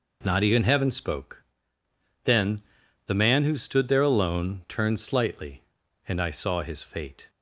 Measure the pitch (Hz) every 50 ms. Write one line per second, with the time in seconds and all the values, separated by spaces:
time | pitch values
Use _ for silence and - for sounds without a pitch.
0 | _ _ _ _ - 98 90 98 101 107 - 120 104 110 139 139 135 135 123 -
1 | - - 78 69 67 _ - - _ _ _ _ _ _ _ _ _ _ _ _
2 | _ _ _ _ _ 127 120 110 98 101 107 104 _ _ _ _ _ _ _ _
3 | _ - 101 98 107 113 127 143 147 147 156 127 - - - 135 131 127 135 135
4 | 143 147 131 107 92 87 87 87 87 92 98 95 - - - - 107 110 110 101
5 | - - 135 127 120 95 - - 78 71 69 - _ _ _ _ _ _ _ _
6 | _ - 92 87 87 82 80 - - 98 90 87 82 78 78 - - - - 85
7 | 76 67 - - - - _ _